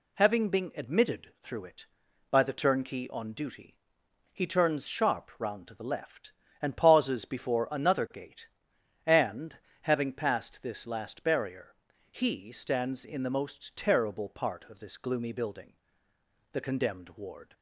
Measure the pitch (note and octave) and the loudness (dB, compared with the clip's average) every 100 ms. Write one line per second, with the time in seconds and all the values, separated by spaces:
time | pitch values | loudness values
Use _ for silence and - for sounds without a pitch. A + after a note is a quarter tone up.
0 | _ - G3+ A#3 G#3+ F#3+ F#3 - A#2 F3 | _ 2 4 4 2 0 -2 -8 -2 2
1 | A#3+ G#2+ - _ - A#2 F2+ - - _ | 2 0 -10 _ -8 -8 -8 -16 -20 _
2 | _ _ _ C3+ C3 - C#3+ C3+ C3 C3 | _ _ _ 4 4 2 2 2 -2 -8
3 | B2+ B2 A2 G#2+ - - G2+ _ _ _ | -6 -8 -8 -8 -8 -10 -18 _ _ _
4 | _ _ _ - F3+ F3+ E3+ D3+ - - | _ _ _ -6 0 2 2 2 0 2
5 | G#3+ G2 - - G#2+ G#2 F2 G#2+ A#2 C#3 | 2 0 -6 -6 -6 -6 -14 -12 -4 -4
6 | - - - _ _ _ C#3+ - E3 D#3 | -6 -20 -20 _ _ _ -6 6 10 10
7 | C3+ B2 - B2+ - A#2 A2+ D3 D#3 F#3 | 6 -2 -2 -6 -2 0 0 0 2 2
8 | A#2 - F2 - - _ _ _ _ _ | -2 -8 -16 -18 -20 _ _ _ _ _
9 | - D#3+ A2+ G#2 D#3 - _ _ - D3+ | 4 4 4 -2 -10 -12 _ _ 0 2
10 | C#3 B2+ D3+ A#2+ - - B2+ G#2+ A#2 A2+ | 2 0 0 0 -2 -6 -8 -6 -4 -4
11 | G#2 - D#3+ D#3 G2+ F2+ - _ _ _ | -6 -4 0 0 -2 -10 -20 _ _ _
12 | _ - B3 G#2+ G2+ - - B2+ B2+ B2+ | _ -4 -4 -4 -6 -6 0 0 0 -4
13 | A2+ C#3+ C3 C3+ C#3+ - - - - D3+ | -6 -4 -2 -2 -4 -8 -8 -4 2 2
14 | G#2+ G2 G2+ - A#2 F2 - G#2 G#2 - | 2 -4 -8 -4 -4 -4 -14 -16 -8 -6
15 | B2+ B2 A#2 A2+ A2+ G2+ F2+ _ _ _ | -2 -2 -4 -4 -6 -6 -18 _ _ _
16 | _ _ _ _ _ C3+ C3 C3 A#2+ F#2 | _ _ _ _ _ -8 -4 0 -2 -2
17 | F2 - G2 D#2 E2 _ | -14 -12 -12 -12 -18 _